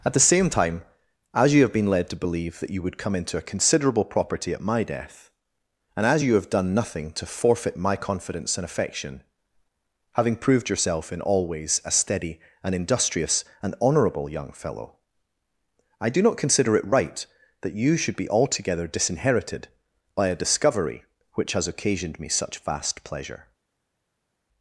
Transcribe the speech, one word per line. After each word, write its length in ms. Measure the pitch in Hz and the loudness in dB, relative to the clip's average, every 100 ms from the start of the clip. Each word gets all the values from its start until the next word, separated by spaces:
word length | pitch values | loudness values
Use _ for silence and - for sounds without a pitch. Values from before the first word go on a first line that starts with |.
At 100 | 131 | 2
the 60 | 131 | 4
same 300 | - 175 180 | 4 4 4
time, 320 | 110 85 85 - _ _ _ _ | 2 2 0 -12 _ _ _ _
as 220 | 113 139 | 2 6
you 80 | 147 | 6
have 100 | 123 | 6
been 140 | 110 | 4
led 240 | 104 92 90 | 2 2 0
to 60 | |
believe 440 | 82 90 85 85 - | -4 -4 -2 -4 -6
that 120 | - | -6
you 100 | 95 | -4
would 160 | 87 - | -6 -4
come 180 | 107 | -4
into 220 | 95 87 82 | -4 -4 -6
a 100 | - | -6
considerable 560 | 98 - 160 139 110 | -2 2 4 4 2
property 480 | 95 107 87 82 - | 0 0 -2 -4 -4
at 180 | - 98 | -4 -2
my 140 | 117 | -2
death, 460 | 98 67 71 - - _ _ _ _ _ _ | -2 -6 -10 -18 -20 _ _ _ _ _ _
and 120 | - 110 | 0 2
as 160 | 156 | 2
you 140 | 139 107 | 4 2
have 120 | 92 | 2
done 260 | 104 92 | 0 2
nothing 380 | 101 110 82 76 | 0 -2 -8 -8
to 140 | - 90 | -10 -10
forfeit 500 | - 120 117 98 - | 0 2 2 0 -2
my 220 | 95 98 | -2 -2
confidence 600 | - 95 - 85 - - | -4 -6 -6 -8 -6 -6
and 60 | |
affection, 600 | 87 - 98 - 71 65 _ _ _ _ _ _ _ _ _ | -6 -6 -6 -6 -12 -14 _ _ _ _ _ _ _ _ _
having 240 | - 117 113 | 0 0 2
proved 320 | - 127 - | 4 4 2
yourself 420 | 95 98 82 - | -2 0 -2 -6
in 80 | 85 | -6
all 260 | 85 98 87 | 0 0 0
ways 360 | 78 78 - | -6 -4 -4
a 80 | - | 0
steady 480 | - - 98 85 78 - _ | -2 0 -2 -4 -10 -18 _
and 100 | 98 | -4
industrious 680 | 92 87 123 - 87 76 - - _ | -2 0 0 0 -2 -2 -2 -4 _
and 140 | 98 - | -8 0
honourable 480 | 131 156 101 76 71 | 2 4 2 0 -6
young 240 | 76 71 | -8 -10
fellow, 420 | - 80 53 57 _ _ _ _ _ _ _ _ _ _ _ | -10 -10 -10 -14 _ _ _ _ _ _ _ _ _ _ _
I 80 | 110 | 0
do 140 | 147 | 4
not 160 | 220 - | 2 2
consider 400 | 147 - 117 107 | 2 4 4 4
it 180 | 98 | 4
right 320 | 131 80 - - _ _ _ | 2 2 -8 -16 _ _ _
that 120 | 95 | -6
you 220 | 101 131 165 | 0 2 2
should 200 | - 98 | 0 -4
be 120 | 92 | 0
altogether 580 | 107 135 - 98 85 82 | 2 2 0 -2 -2 -2
disinherited 840 | 90 - 87 131 117 - - - _ _ _ _ | -2 -2 0 2 0 -2 -12 -14 _ _ _ _
by 120 | - 95 | -2 0
a 160 | 90 | 0
discovery 640 | - - 147 110 76 57 _ _ _ | -2 2 2 2 -4 -6 _ _ _
which 200 | - - | -6 -2
has 140 | 98 87 | -2 -4
occasioned 520 | - 107 95 87 - | -4 -2 -2 -4 -8
me 100 | 71 | -6
such 300 | - - - | -4 -4 -8
vast 440 | - 73 - - | -6 -6 -6 -10
pleasure. 440 | - 71 65 57 _ _ _ _ _ _ _ _ _ _ _ _ | -10 -10 -10 -14 _ _ _ _ _ _ _ _ _ _ _ _